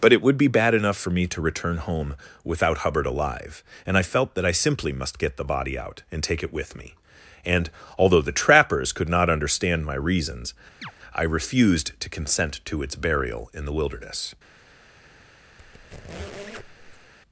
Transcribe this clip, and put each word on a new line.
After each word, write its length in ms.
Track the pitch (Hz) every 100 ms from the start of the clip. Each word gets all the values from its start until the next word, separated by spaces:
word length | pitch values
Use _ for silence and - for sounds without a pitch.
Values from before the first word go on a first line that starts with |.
But 100 | 113
it 120 | 117
would 140 | 120 139
be 100 | 143
bad 260 | 120 117
enough 240 | 113 104 101
for 140 | 95
me 160 | 90 87
to 140 | -
return 360 | 80 - 87 82
home 400 | 76 82 73 69 - -
without 360 | - 82 85 78
Hubbard 260 | 80 76
alive, 580 | - 65 73 58 - - _ -
and 100 | -
I 60 | 95
felt 320 | 92 123 131
that 120 | -
I 60 | 90
simply 400 | 87 151 147 80
must 280 | 65 65 -
get 180 | 73 -
the 80 |
body 320 | 71 69 67 64
out 240 | - - -
and 120 | 80
take 180 | - 82
it 100 | 90
with 240 | 76 71
me. 200 | - - _ _ - - -
And, 240 | 85 90 82 - - -
although 240 | 92 87
the 100 | 71
trappers 600 | - - 151 - 73 65
could 180 | - 80
not 200 | 87 85
understand 560 | 78 73 - 92 82
my 100 | 73
reasons, 600 | 69 78 90 69 60 58 - - - - - -
I 80 | -
refused 760 | 82 78 - 127 113 82 - -
to 80 | -
consent 520 | - 78 - 80 -
to 180 | - 76
its 140 | 69 -
burial 540 | 82 73 62 57 55
in 140 | 78 71
the 60 |
wilderness. 600 | 76 73 - - - - - - - - - - - - - - - - - - - - - - 180 196 196 202 220 - - - - - - _